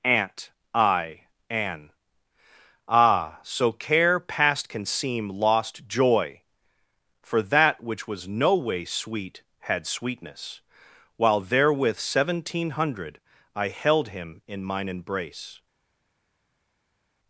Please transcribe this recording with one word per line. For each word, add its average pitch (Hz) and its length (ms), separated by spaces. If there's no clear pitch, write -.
ant. 113 480
I. 90 480
An. 92 420
Ah, 104 560
so - 280
care 170 480
past 147 480
can 104 180
seem 117 440
lost 107 580
joy! 110 540
For 117 200
that 143 420
which 113 240
was 92 200
no 127 280
way 104 300
sweet - 580
had 90 260
sweetness, - 760
while 110 240
therewith 131 580
seventeen 170 720
hundred 120 480
I 101 140
held 147 400
him 87 380
in 98 160
mine 95 260
embrace. 90 720